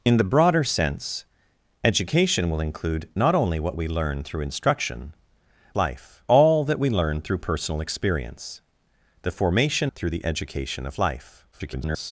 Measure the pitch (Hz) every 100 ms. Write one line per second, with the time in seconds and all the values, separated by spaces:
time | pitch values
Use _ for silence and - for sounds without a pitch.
0 | 123 117 95 135 170 165 139 - 76 71
1 | - - - _ _ _ _ _ 120 95
2 | 90 160 180 - 85 80 78 - 82 80
3 | - 95 131 175 101 80 80 80 80 82
4 | 78 69 71 80 73 - 139 147 - 58
5 | 73 - _ _ _ _ _ 104 82 65
6 | - - - 127 156 160 143 151 139 104
7 | 80 76 - 92 - 78 - 78 78 -
8 | 104 80 58 - - - _ _ _ _
9 | _ _ 90 - 92 95 147 - 139 -
10 | 87 80 - 80 78 - 67 - 65 82
11 | 90 64 - - _ _ - 67 76 78
12 | -